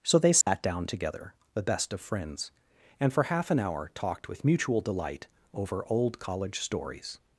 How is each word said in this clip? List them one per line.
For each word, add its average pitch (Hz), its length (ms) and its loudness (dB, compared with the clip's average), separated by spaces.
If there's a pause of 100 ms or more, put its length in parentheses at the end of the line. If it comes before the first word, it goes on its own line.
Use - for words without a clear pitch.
So - 140 4
they 175 160 6
sat - 300 4
down 87 240 -2
together 85 460 -6 (200)
the 104 100 -2
best 104 300 -2
of 101 80 -8
friends, 78 500 -6 (480)
and 135 140 4
for 147 100 4
half 170 280 -2
an 151 80 4
hour 80 340 -4
talked - 360 -4
with - 160 -8
mutual 131 380 4
delight 82 460 -4 (260)
over 98 360 -4
old 117 300 2
college 95 400 -4
stories. - 600 -6 (200)